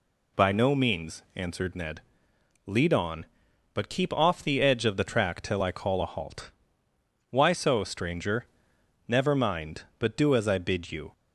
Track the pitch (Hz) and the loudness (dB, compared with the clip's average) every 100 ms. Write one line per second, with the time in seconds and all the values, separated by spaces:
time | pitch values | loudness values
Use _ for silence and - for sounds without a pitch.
0 | _ _ _ - 95 101 127 143 127 90 | _ _ _ 2 4 6 2 4 2 0
1 | 80 - _ - 90 - 90 85 80 78 | -4 -12 _ -6 -6 -4 -6 -4 -8 -10
2 | _ _ _ _ _ _ - 104 165 139 | _ _ _ _ _ _ -4 0 2 2
3 | 85 80 80 _ _ _ _ - 101 - | 0 -8 -12 _ _ _ _ -8 -6 -4
4 | 180 - 165 170 - 139 139 120 113 98 | -2 2 2 2 -2 2 2 2 0 0
5 | 98 120 92 85 - 98 92 - 101 95 | -2 0 -2 -4 -4 -2 -2 -2 -2 -2
6 | 82 - 73 - - _ _ _ _ _ | -2 -6 -10 -14 -18 _ _ _ _ _
7 | _ _ _ 123 156 175 156 120 95 - | _ _ _ 2 2 4 2 0 -2 -6
8 | 87 87 101 113 - _ _ _ _ _ | -6 -4 -2 -2 -4 _ _ _ _ _
9 | - 123 135 143 117 85 78 80 - _ | 0 2 4 2 2 -2 -6 -12 -18 _
10 | 117 - 147 123 107 95 90 92 85 85 | -4 2 4 4 2 0 0 -2 -2 -10
11 | 73 _ _ | -12 _ _